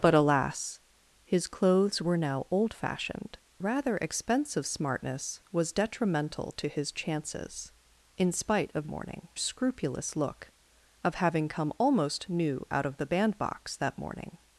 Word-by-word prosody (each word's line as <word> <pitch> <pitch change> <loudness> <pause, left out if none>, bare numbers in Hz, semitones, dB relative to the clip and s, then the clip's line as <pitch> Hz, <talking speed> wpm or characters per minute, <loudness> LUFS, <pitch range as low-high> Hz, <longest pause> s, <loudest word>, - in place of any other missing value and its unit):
But 165 -2 +8
alas, 145 -3 +4 0.4
his 180 -2 +2
clothes 195 +2 +4
were 175 0 +2
now 140 -5 -1
old 210 +5 +3
fashioned, - - -5 0.2
rather 235 +3 0
expensive 225 - 0
smartness 135 -1 -3
was 170 -1 +1
detrimental 190 -8 0
to 150 - -3
his 150 -2 -3
chances, 155 -2 -5 0.4
in 185 -2 +4
spite 200 -1 +1
of 150 +1 -3
morning 175 0 -10
scrupulous 255 0 -1
look - - -3 0.5
of - - +2
having 165 -4 +2
come 155 -1 -2
almost 230 - +3
new 165 -7 0
out 140 - +1
of 140 -1 -3
the 150 - -3
bandbox 200 +3 0
that - - -1
morning. - - -10
170 Hz, 135 wpm, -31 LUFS, 150-200 Hz, 0.5 s, But